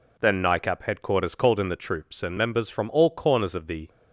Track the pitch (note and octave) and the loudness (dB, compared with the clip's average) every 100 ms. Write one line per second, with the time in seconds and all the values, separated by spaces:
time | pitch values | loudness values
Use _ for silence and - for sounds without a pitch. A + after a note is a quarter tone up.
0 | _ _ A2 G2 F#2 F2 - F2+ - G2+ | _ _ 2 2 2 2 0 -4 -4 -6
1 | - G2 F2 - B2+ G#2 F#2+ F2 - E2+ | 0 0 0 2 2 4 0 -4 -4 -6
2 | - - F2+ F#2 A#2 A2+ A2 - G#2+ D3 | -6 -6 -6 -2 -2 0 -4 -6 -2 2
3 | E3 E3 D3+ B2+ F#2+ F2+ D#2+ D#2+ D#2+ _ | 2 2 2 2 0 -4 -6 -10 -10 _
4 | _ | _